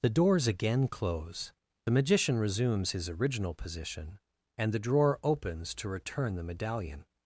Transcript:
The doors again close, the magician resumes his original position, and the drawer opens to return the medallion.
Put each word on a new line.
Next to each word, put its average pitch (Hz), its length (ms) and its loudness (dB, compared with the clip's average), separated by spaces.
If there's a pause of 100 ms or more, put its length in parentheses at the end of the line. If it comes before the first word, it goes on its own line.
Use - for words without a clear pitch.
The 120 60 2
doors 165 380 4
again 113 400 2
close, 85 640 -4 (320)
the 113 60 2
magician 135 480 4
resumes 107 500 2
his 87 180 -4
original 95 460 -2
position, 82 640 -8 (400)
and 110 160 0
the 110 60 0
drawer 139 440 4
opens 90 520 -2
to - 120 -8
return 98 480 -4
the 85 80 -4
medallion. 87 640 -6 (200)